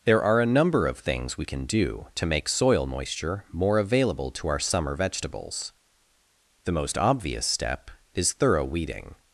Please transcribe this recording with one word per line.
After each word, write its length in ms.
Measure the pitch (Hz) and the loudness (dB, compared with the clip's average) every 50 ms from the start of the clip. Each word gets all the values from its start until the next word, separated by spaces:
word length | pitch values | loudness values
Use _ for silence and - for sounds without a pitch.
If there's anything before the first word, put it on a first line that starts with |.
| _ | _
There 200 | 120 110 107 - | 6 4 6 6
are 160 | 104 110 117 | 4 4 4
a 60 | 120 | 4
number 400 | 117 120 139 160 180 160 123 82 | 4 4 4 4 4 4 2 2
of 100 | 67 65 | 2 0
things 400 | - - - 67 62 62 64 - | -2 -4 -2 -2 -2 -4 -6 -6
we 80 | - 76 | -6 -6
can 200 | - - 67 65 | -6 -4 -6 -4
do 440 | - - 110 92 64 53 - - - _ | 0 2 2 2 2 -2 -8 -12 -10 _
to 100 | - - | -4 -2
make 220 | 82 80 76 - | 0 0 0 0
soil 380 | - - - 127 131 120 82 67 | -2 -2 2 4 4 4 4 2
moisture 580 | 67 64 67 67 - - - - 80 95 101 - _ | -2 -4 -6 -6 -6 -8 -6 -4 -4 -4 -6 -8 _
more 260 | - 82 90 101 104 | -4 0 0 2 2
available 540 | 107 104 98 123 131 135 110 80 71 69 65 | 2 2 2 2 2 2 2 0 -2 -6 -6
to 160 | - - - | -6 -4 -2
our 100 | 80 73 | -2 -2
summer 380 | 71 - - - 90 78 71 71 | -2 0 0 0 0 0 -2 -2
vegetables. 800 | 71 92 95 - - - 67 - 50 50 - - - - - _ _ _ _ _ _ _ _ _ _ _ _ _ _ _ _ _ _ _ | -2 -2 -2 -2 -6 -8 -8 -8 -10 -12 -10 -10 -12 -12 -12 _ _ _ _ _ _ _ _ _ _ _ _ _ _ _ _ _ _ _
The 80 | 92 | -2
most 260 | 87 80 71 71 - | 0 0 -2 -2 0
obvious 480 | - 82 117 139 127 95 71 58 57 - | 2 2 2 2 2 -2 -4 -4 -2 -2
step 460 | - - - - 58 65 - _ - - _ _ _ _ | -4 -2 -2 -2 -4 -4 -6 _ -20 -20 _ _ _ _
is 180 | 92 87 - | -2 -2 -2
thorough 320 | - _ 147 131 92 76 69 | 0 _ 2 4 4 2 0
weeding. 520 | 67 76 85 82 - - - - - - _ _ _ | -2 -4 -4 -4 -4 -8 -10 -12 -16 -20 _ _ _